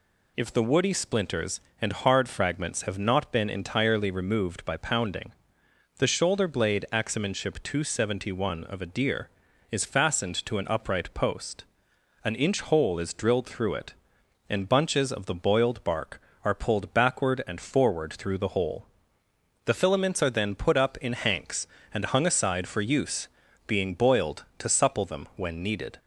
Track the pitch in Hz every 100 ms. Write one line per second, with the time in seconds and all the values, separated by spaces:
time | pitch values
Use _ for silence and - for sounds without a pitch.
0 | _ _ _ - 120 123 113 156 196 180
1 | - 117 95 85 87 - _ _ 104 95
2 | 131 131 120 - 92 87 90 - - 95
3 | 101 127 - 117 104 98 92 113 110 110
4 | 101 92 92 110 90 87 - 82 - 117
5 | 113 85 - _ _ _ _ _ _ -
6 | 131 - 170 196 185 135 107 101 - 110
7 | - 113 104 95 98 - - 143 156 -
8 | 107 98 104 92 95 82 82 92 87 120
9 | 135 78 - _ _ _ _ 104 - 135
10 | 151 - 92 90 - 104 95 113 - 92
11 | - - 120 - - - - _ _ _
12 | _ _ 110 113 151 202 - 156 117 85
13 | 85 - 110 123 - - 110 73 - -
14 | _ _ _ _ _ 101 95 131 160 143
15 | 135 123 95 87 101 107 120 120 - 80
16 | 67 - _ _ 104 101 - 104 95 113
17 | 123 - 131 127 - 87 - 135 127 82
18 | 78 - 98 95 98 98 80 - - _
19 | _ _ _ _ _ _ - - 185 190
20 | 190 180 143 113 104 101 - 151 135 -
21 | 123 120 - 85 - - - - - 107
22 | 98 131 175 - 101 90 92 113 104 147
23 | - - - _ _ _ - 101 95 92
24 | 123 123 78 - - _ - - 135 -
25 | 95 73 - - 87 82 95 104 62 -